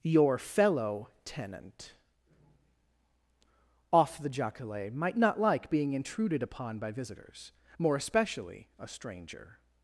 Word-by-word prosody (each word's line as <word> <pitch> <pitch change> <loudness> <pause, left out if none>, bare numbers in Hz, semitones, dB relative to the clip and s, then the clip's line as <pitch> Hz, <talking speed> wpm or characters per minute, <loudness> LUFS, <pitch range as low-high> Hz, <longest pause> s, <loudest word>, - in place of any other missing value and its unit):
"Your 150 -5 +6
fellow 125 - +1 0.2
tenant - - -12 2.0
off 165 0 +5
the 145 - -4
jacale 110 -6 -6
might 175 - -2
not 225 -3 +4
like 215 -2 +2
being 145 -4 +1
intruded 150 - -2
upon 120 -2 -7
by 110 0 -6
visitors 115 -4 -12 0.3
more 160 -4 +2
especially 225 +9 -2
a - - -14
stranger?" 85 -7 -14
140 Hz, 110 wpm, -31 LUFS, 110-170 Hz, 2.0 s, Your